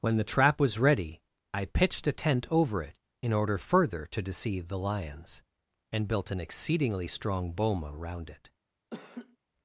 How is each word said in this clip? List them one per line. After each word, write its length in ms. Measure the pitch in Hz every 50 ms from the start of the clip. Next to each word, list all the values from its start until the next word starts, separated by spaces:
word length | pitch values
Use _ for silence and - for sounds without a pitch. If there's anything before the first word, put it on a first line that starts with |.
When 160 | - 113 113
the 60 | 110 107
trap 400 | - - 135 131 143 147 -
was 180 | 147 120 104 110
ready 440 | 123 143 151 113 85 76 82 - _ _ _ _ _ _ -
I 120 | 101 98
pitched 420 | - _ - 185 185 - - -
a 60 | 156 -
tent 340 | - - 160 135 123 - -
over 320 | 160 165 165 123 104 90
it 160 | 76 73 - _ _ _ _ _
in 120 | - 117 110
order 240 | 107 107 104 104
further 480 | 90 - - - 185 175 117 87 78 76 -
to 100 | - 113
deceive 480 | 92 95 92 - - 113 98 92 82 85
the 100 | 98 92
lions, 640 | 92 98 104 101 87 76 73 76 78 - - - _ _ _ _ _ _ _ _ _ _
and 160 | - 110 107
built 240 | 98 113 101 92 -
an 80 | 98 92
exceedingly 720 | 82 - - - - - 156 165 147 117 104 92 90 82
strong 420 | - - - 107 98 92 90 87
boma 400 | 82 85 107 110 101 90 78 73
round 380 | 73 76 85 85 85 85 82 -
it. 200 | - - _ - _ _ _ _ _ _ _ _ - - - - - 240 - _ _ _ _ _ _ _